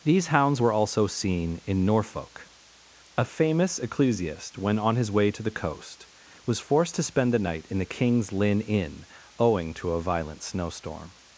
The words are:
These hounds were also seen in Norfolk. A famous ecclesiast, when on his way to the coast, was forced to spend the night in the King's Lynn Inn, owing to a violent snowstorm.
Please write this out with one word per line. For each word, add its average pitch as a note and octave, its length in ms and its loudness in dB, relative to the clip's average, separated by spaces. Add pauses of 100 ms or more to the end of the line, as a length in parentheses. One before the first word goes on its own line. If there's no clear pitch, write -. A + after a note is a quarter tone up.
These E3+ 240 2
hounds C#3+ 360 4
were A#2 100 4
also G#2+ 360 2
seen E2+ 580 -2
in F#2+ 200 2
Norfolk. G#2+ 640 -2 (680)
A A#2+ 80 2
famous D#3+ 560 0
ecclesiast, G#2+ 760 -2
when G#2 220 0
on A2 160 2
his A#2 160 0
way G#2 180 4
to G#2 140 -4
the A2 80 -2
coast, - 560 -10 (380)
was A#2 160 0
forced E3 340 0
to F3 80 -2
spend B2 300 0
the A#2 60 2
night E2 300 -2
in G2 100 -2
the F#2 60 0
King's A#2+ 460 0
Lynn G2+ 300 2
Inn, E2 440 -2 (340)
owing F#2+ 340 2
to F2+ 180 -4
a E2 100 0
violent E2 400 -4
snowstorm. E2+ 760 -8 (220)